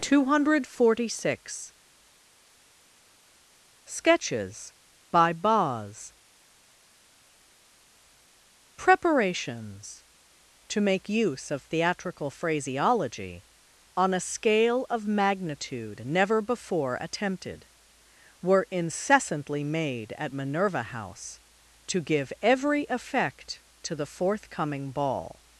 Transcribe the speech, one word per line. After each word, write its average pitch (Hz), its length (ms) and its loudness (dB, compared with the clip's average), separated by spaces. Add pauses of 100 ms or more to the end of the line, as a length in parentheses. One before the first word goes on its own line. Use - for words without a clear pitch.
Two 277 240 4
hundred 294 400 2
forty 226 680 2
six. - 420 -12 (2000)
Sketches - 880 -2 (400)
by 170 220 6
Boz. 160 800 0 (2750)
Preparations, 170 1300 0 (640)
to 214 100 0
make 196 300 2
use 202 420 0
of 139 120 -4
theatrical 165 680 0
phraseology," 139 1160 -2 (520)
on 190 160 4
a 180 80 0
scale 233 680 2
of 226 160 -2
magnitude 160 1000 -2
never 196 340 2
before 175 640 -2
attempted," 170 680 -8 (720)
were 185 300 4
incessantly 160 960 0
made 143 520 -4
at 139 160 -6
Minerva 143 500 -2
House - 580 -12 (460)
to 190 120 0
give 143 320 0 (100)
every 269 440 2
effect - 760 -4 (200)
to 170 140 -8
the 143 100 -4
forthcoming 151 840 -4
ball. 123 520 -4 (160)